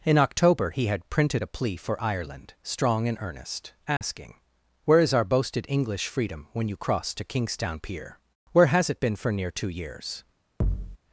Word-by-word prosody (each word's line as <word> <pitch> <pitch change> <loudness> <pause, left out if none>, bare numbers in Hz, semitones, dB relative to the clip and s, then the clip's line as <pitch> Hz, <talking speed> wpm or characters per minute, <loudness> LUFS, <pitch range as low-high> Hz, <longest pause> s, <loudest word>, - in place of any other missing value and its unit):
In 155 -1 +5
October 175 +5 +5
he 130 -4 -1
had 100 -4 -2
printed 145 -6 +2
a - - -4
plea 115 -8 -4
for 105 +3 -5
Ireland, 85 -11 -5
strong 115 -2 +1
and 115 - -2
earnest, 85 -12 -8 0.2
asking: - - -3 0.5
"Where 160 +2 +8
is 160 - +4
our 115 - +5
boasted 130 +7 +1
English 130 -9 0
freedom 90 - -4
when 115 -2 -2
you 100 - -6
cross - - -1
to - - -7
Kingstown 105 -10 -3
pier? - - -10 0.3
Where 175 0 +9
has 180 -1 +3
it - - -4
been 115 -6 +1
for 110 +4 -1
near 95 -3 -3
two 95 +2 -4
years? 85 -3 -8
110 Hz, 180 wpm, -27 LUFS, 95-135 Hz, 0.5 s, Where